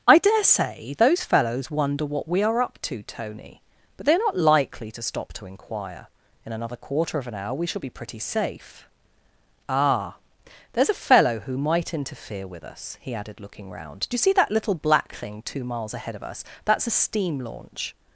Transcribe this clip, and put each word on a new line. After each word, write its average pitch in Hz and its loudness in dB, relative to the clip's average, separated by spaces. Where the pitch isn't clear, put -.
"I 277 12
dare 427 4
say 127 0
those 285 6
fellows 127 2
wonder 147 0
what 147 -4
we 180 0
are 226 0
up - -4
to, 110 -6
Tony; - -10
but 233 -2
they 311 6
are 415 0
not 415 0
likely 151 4
to - -12
stop - -6
to - -10
inquire. 95 -8
In 113 -10
another 117 -6
quarter 156 -2
of 127 -6
an 113 -8
hour 101 -4
we 165 -2
shall 180 -6
be 131 -8
pretty - -12
safe. - -6
Ah! 131 0
there's 254 2
a - -4
fellow 131 6
who 127 -4
might 156 0
interfere 117 -6
with 87 -10
us," - -14
he 127 -8
added 107 -8
looking 101 -14
round. 85 -8
"Do 247 -4
you 240 -2
see 381 4
that - 4
little 214 0
black 156 2
thing 104 -10
two - -6
miles 117 -4
ahead 117 -8
of - -10
us? - -10
that's 220 2
a 226 -2
steam 180 0
launch. 117 -8